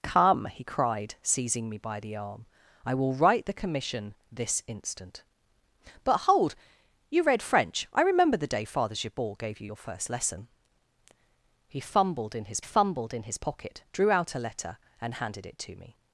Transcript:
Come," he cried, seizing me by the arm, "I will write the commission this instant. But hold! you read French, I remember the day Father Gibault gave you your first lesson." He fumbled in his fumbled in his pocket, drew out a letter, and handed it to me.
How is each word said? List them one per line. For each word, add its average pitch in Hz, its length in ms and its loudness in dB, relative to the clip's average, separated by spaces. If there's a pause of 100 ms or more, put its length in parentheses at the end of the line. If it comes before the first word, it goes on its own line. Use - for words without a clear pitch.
Come," 175 420 4
he - 180 -12
cried, 110 580 -2
seizing 120 480 -2
me 107 80 -8
by 107 220 -8
the 107 160 -10
arm, 104 300 -10 (400)
"I 127 100 0
will 135 180 2
write 165 320 4
the - 80 -6
commission 127 640 -4 (160)
this 117 360 -4
instant. - 560 -12 (800)
But - 180 4
hold! 330 340 6 (540)
you 339 140 4
read 262 180 4
French, - 520 2
I 269 80 4
remember 349 360 6
the 147 100 -2
day 110 180 -2
Father 110 300 -2
Gibault 110 400 -4
gave 107 240 -8
you 107 80 -10
your 104 120 -10
first - 320 -10
lesson." 117 380 -4 (1200)
He 139 140 -8
fumbled 165 540 0
in 110 100 -6
his 113 180 -8
fumbled 175 520 0
in 117 100 -6
his 107 160 -10
pocket, - 460 -8 (100)
drew 202 180 2
out 175 240 0
a 139 40 -4
letter, 113 400 -8 (220)
and 117 140 -6
handed 101 320 -6
it - 120 -16
to - 180 -12
me. 87 180 -20 (180)